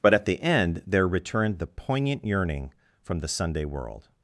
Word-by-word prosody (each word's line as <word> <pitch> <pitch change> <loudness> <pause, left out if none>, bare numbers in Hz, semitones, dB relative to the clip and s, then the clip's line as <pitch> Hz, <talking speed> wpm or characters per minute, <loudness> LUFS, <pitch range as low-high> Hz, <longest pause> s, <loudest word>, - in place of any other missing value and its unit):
But - - +9
at - - +5
the 90 - 0
end 90 - +3
there 95 -1 +4
returned 95 +2 0
the 85 - -5
poignant 135 +10 -2
yearning 85 -10 -2 0.3
from 85 - -4
the 80 - -6
Sunday 80 -1 -1
world. 70 -4 -9
90 Hz, 185 wpm, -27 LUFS, 80-105 Hz, 0.3 s, But